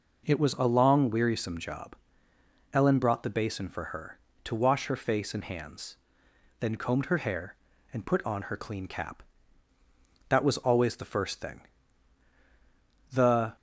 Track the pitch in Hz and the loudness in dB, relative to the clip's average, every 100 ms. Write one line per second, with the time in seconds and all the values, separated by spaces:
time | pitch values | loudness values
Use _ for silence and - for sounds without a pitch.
0 | _ _ - 143 143 - 127 120 131 143 | _ _ -2 2 2 2 2 6 6 6
1 | 131 113 117 110 - 85 85 76 - - | 4 2 2 0 -4 -8 -8 -10 -12 -18
2 | _ _ _ _ _ _ _ 135 139 135 | _ _ _ _ _ _ _ 2 4 6
3 | 120 117 120 107 107 - 92 90 85 80 | 4 2 -2 -2 -2 -4 -8 -8 -8 -10
4 | 80 - _ _ - 113 123 139 - 131 | -12 -20 _ _ -8 2 2 2 -2 -4
5 | - 107 98 110 - 85 73 - - - | 0 -2 -2 -8 -8 -10 -12 -14 -16 -18
6 | _ _ _ _ _ _ 113 110 - 127 | _ _ _ _ _ _ -4 -4 -2 -2
7 | 135 170 120 87 92 - _ _ _ 113 | 0 -2 -2 -6 -8 -18 _ _ _ -10
8 | - 185 - 101 - 104 - 101 92 - | -2 -2 -2 -6 -6 -10 -8 -10 -8 -8
9 | 82 - - _ _ _ _ _ _ _ | -10 -12 -20 _ _ _ _ _ _ _
10 | _ _ _ 131 139 - 131 120 120 - | _ _ _ 2 2 0 2 4 2 -2
11 | - 104 95 - - - - _ _ _ | -4 -4 -4 -6 -12 -14 -20 _ _ _
12 | _ _ _ _ _ _ _ _ _ _ | _ _ _ _ _ _ _ _ _ _
13 | _ 127 123 120 110 - | _ 4 4 4 0 -6